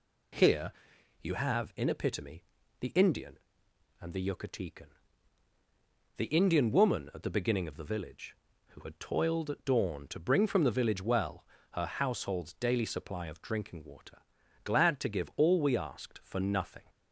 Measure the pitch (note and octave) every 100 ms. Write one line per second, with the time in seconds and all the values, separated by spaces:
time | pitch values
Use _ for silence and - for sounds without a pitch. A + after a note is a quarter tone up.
0 | _ _ _ - E3+ D2+ D#2 - - -
1 | _ _ - F2+ C#3 A#2 - - C3 F3
2 | C#3 - C#2+ E2 _ _ _ _ C3 F3+
3 | G3 A#2 C2+ - _ _ _ _ _ _
4 | E2+ F#2 F#2 F#2 G2+ - E2+ - D2+ _
5 | _ _ _ _ _ _ _ _ _ _
6 | _ - - D#3 G3 D#3+ A#2 C3+ G#3+ F2+
7 | D2 E2+ F#2 G2 F2 G2+ E2 D2 D#2+ G#2+
8 | D2+ C2+ - - _ _ _ - - -
9 | - D3+ E3 E3 D3 - - B2+ F#2 D2
10 | C#2+ E2+ F2 C#3+ G#3+ G3 C#3+ A2 A2+ F#2+
11 | G2 A#2+ E2+ - _ - _ - F2 -
12 | C#3 A#2+ - F#2 E2 - A#2+ B2 A2+ F#2
13 | - F#2 E2 D2+ - A2 - E2 D2 C#2
14 | - - _ _ _ _ - A#2 E3+ C#3+
15 | B2 G2 E2 - D#3+ F3+ D3 A2+ D2+ -
16 | - - - F#2+ F#2+ G2+ E2+ - - _
17 | _